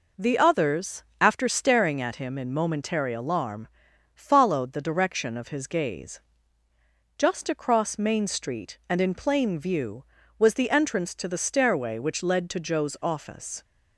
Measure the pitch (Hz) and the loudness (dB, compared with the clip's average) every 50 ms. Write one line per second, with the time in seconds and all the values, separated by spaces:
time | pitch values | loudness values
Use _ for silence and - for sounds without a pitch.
0 | _ _ _ - 190 240 254 - - 339 320 - 160 147 147 165 196 - - - | _ _ _ -2 0 0 4 6 6 6 6 4 2 2 0 -2 -4 -8 -12 -14
1 | _ _ _ _ 180 208 - - 262 240 - - - 269 247 233 202 160 143 139 | _ _ _ _ 4 4 4 2 -2 -2 -2 0 2 4 4 4 4 2 0 -2
2 | 123 120 117 - 139 127 131 139 127 127 131 151 165 170 160 147 135 - 180 156 | -4 -6 -6 -6 -6 -6 -4 -6 -6 -4 -2 0 0 0 -2 -4 -4 -4 -2 -2
3 | 139 127 117 113 120 143 180 170 135 110 104 107 110 - _ _ _ _ _ _ | 0 -2 -2 -4 -4 -2 -2 -2 -2 -4 -6 -10 -12 -16 _ _ _ _ _ _
4 | _ _ _ _ - - 285 277 262 214 160 135 127 127 - 147 143 165 156 175 | _ _ _ _ 0 6 6 6 6 6 4 0 -2 -2 -6 -6 -4 -2 0 0
5 | 185 175 - - - 123 113 120 120 - 156 139 135 - - 165 151 120 95 69 | 0 0 -2 -6 -6 -6 -6 -6 -8 -8 -8 -8 -8 -4 -4 -2 -2 -2 -6 -8
6 | 65 - - - _ _ _ _ _ _ _ _ _ _ _ _ _ _ _ _ | -12 -16 -18 -20 _ _ _ _ _ _ _ _ _ _ _ _ _ _ _ _
7 | _ _ _ - 277 330 381 - - - 311 - - - 233 226 214 - - - | _ _ _ 2 2 2 2 0 -4 -6 -6 -4 0 2 2 2 2 0 -4 -2
8 | 208 214 220 214 208 185 - - - 147 123 113 95 - - _ _ - 180 175 | -2 0 0 0 -2 -2 -4 -6 -6 -6 -6 -6 -8 -12 -16 _ _ -2 0 2
9 | 190 185 180 - - 285 277 285 262 214 175 151 143 185 185 156 127 107 98 131 | 2 0 0 -2 0 0 2 2 2 0 -2 -2 -2 -2 -2 -2 -2 -4 -8 -12
10 | - _ _ _ _ _ _ _ 214 220 - - 254 - - 294 311 - - 196 | -16 _ _ _ _ _ _ _ 4 4 4 4 0 2 2 2 2 2 0 -4
11 | 175 - - - - 180 180 170 - - - 277 262 240 190 143 123 113 110 113 | -4 -4 -6 -8 -6 -6 -4 -4 -6 -2 0 2 2 4 2 0 -2 -4 -4 -2
12 | 123 156 156 - 180 175 185 185 180 170 - 185 156 - 165 156 151 147 - - | -4 -4 -4 -2 0 0 0 0 0 -4 -6 -8 -4 -2 -2 0 0 -2 -4 -4
13 | - 170 160 147 - - - - - - - - _ _ _ _ _ _ _ | -4 -4 -4 -4 -8 -14 -16 -14 -12 -12 -12 -14 _ _ _ _ _ _ _